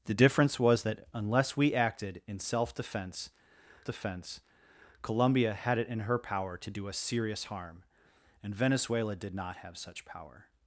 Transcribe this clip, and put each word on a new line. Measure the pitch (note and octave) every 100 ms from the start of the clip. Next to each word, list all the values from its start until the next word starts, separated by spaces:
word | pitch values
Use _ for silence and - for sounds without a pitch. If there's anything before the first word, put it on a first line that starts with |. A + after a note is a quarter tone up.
The | -
difference | G#2 C3 - C#3+ -
was | A#2+ A#2
that, | A2 G#2+ -
unless | A#2+ G#2 B2 C#3 -
we | C#3+
acted | B2+ A#2 - G2+ F2+ -
in | G2
self | - A#2 A#2
defense | - A#2 G#2+ F#2 - - _ _ - - -
defense, | - - G#2 F2+ - - _ _ _ - - -
Colombia | - A2+ B2+ C3 A2+
had | G2+ B2 A#2+
it | A#2
in | A2+
her | G#2 A#2+
power | - G2 F#2+ F2+
to | -
do | G2+ G2
us | F#2+
serious | - A#2+ A2 G#2
harm, | - G2+ F2 F2 _ _ _ _ _ _
and | G#2
Venezuela | G2+ C3 C3 - A#2 G#2+
did | F#2+ G2+
not | F#2+ F2+ F2+
have | F#2 E2+
such | - E2
power. | - F2 D#2 C2+ - _